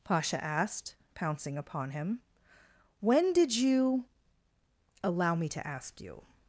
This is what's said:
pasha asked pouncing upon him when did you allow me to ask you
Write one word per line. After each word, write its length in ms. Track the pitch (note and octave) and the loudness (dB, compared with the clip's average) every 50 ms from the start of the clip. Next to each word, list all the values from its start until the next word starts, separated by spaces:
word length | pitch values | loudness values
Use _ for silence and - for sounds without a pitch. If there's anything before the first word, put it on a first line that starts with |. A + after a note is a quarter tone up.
| _ | _
pasha 400 | - F#3+ D#3+ D3+ - - C#3 - | 0 0 0 0 -2 -4 -4 -4
asked 520 | D#3 D3+ D3+ F#3 G#3 - - - - - _ _ _ _ | -4 -2 -2 -2 -2 -4 -12 -12 -14 -18 _ _ _ _
pouncing 440 | - F3 D#3 D3+ C#3+ - D3 C#3 | -6 -4 -4 -4 -4 -8 -8 -8
upon 340 | C#3+ C#3+ - - D3+ C3 C3+ | -8 -10 -8 -8 -8 -8 -6
him 320 | C3+ D3+ D3+ F#3 A#3 B3 _ _ _ _ _ _ - - - _ _ _ _ _ _ _ | -6 -6 -4 -4 -6 -6 _ _ _ _ _ _ -20 -20 -20 _ _ _ _ _ _ _
when 340 | G3+ G#3+ A#3+ D4+ F4+ F#4+ F4 | 2 4 4 6 4 6 6
did 220 | F4 E4+ C4+ A3 | 4 4 4 4
you 500 | A#3 B3+ C4 C4 C4 C4 C4 C4 C4 B3 _ _ _ _ _ _ _ _ _ _ _ _ _ _ _ _ _ _ _ - | 2 4 4 4 4 4 4 2 0 -2 _ _ _ _ _ _ _ _ _ _ _ _ _ _ _ _ _ _ _ -4
allow 320 | - F3 F3 F3 E3+ E3+ | -2 0 2 2 2 2
me 120 | E3+ E3 D3+ | 0 -2 -4
to 160 | - - - | -4 -8 -8
ask 340 | - C#3+ B2+ - - _ - | -8 -8 -10 -12 -14 _ -16
you 260 | - F2+ B1+ - - _ _ _ _ | -16 -14 -14 -16 -20 _ _ _ _